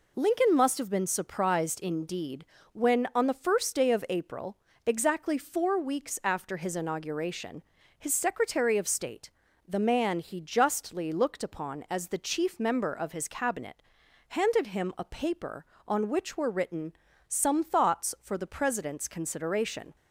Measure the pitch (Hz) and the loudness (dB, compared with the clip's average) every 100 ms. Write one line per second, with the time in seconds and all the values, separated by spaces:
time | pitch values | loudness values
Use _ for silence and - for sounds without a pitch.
0 | _ - 359 494 480 302 262 - 214 196 | _ 0 2 4 6 6 4 2 -2 0
1 | 185 - 170 - 185 175 160 - 185 165 | 0 -2 -4 0 2 2 0 -2 -4 -4
2 | 160 180 151 139 - - - 220 240 247 | -4 -6 -6 -8 -14 -20 -18 0 4 4
3 | 247 247 262 262 - 453 - 285 262 226 | 2 0 0 0 2 2 2 2 4 2
4 | - 180 - - 185 - _ _ - 226 | 0 -4 -4 -10 -10 -12 _ _ -2 2
5 | 302 320 - 302 - 339 349 392 269 285 | 2 0 -2 -4 -2 0 2 0 -2 -6
6 | - - 196 185 - 185 175 170 160 160 | -6 -4 -2 -2 -4 -6 -4 -2 -2 -4
7 | 156 151 170 175 - 117 _ _ _ _ | -4 -4 -4 -6 -12 -14 _ _ _ _
8 | 294 - 359 - 453 320 240 214 185 - | -2 0 0 0 0 2 2 2 0 -2
9 | 131 117 - _ _ _ - 202 214 247 | -4 -10 -18 _ _ _ -6 0 4 4
10 | 220 175 - 185 156 226 269 - - 175 | 2 -2 -4 -10 -2 4 4 2 -6 -6
11 | 160 165 262 - 202 - 143 143 - 185 | -2 2 0 0 -8 -6 -8 -8 -4 -6
12 | 180 190 - - 359 - 220 254 185 - | -4 -6 -4 -2 -2 0 0 0 -2 -2
13 | 160 165 - - 247 180 110 - _ _ | -6 -4 -8 -2 -4 -4 -10 -16 _ _
14 | _ _ _ - 415 466 240 190 180 - | _ _ _ 2 4 4 0 -2 -2 -4
15 | - - 311 349 156 - - _ - 214 | -10 -4 -2 -2 -6 -10 -16 _ -2 0
16 | 208 311 - - 277 185 175 165 156 - | 0 -2 -2 -2 -2 0 -2 -2 -6 -10
17 | _ _ _ - 285 302 330 339 208 - | _ _ _ 0 2 2 2 4 4 4
18 | - - - 190 185 - 277 226 151 147 | -2 -8 -6 -6 -6 0 0 0 -4 -6
19 | - - 160 151 160 208 226 - - - | -6 -4 -4 -4 -2 0 -2 -4 -12 -20
20 | _ | _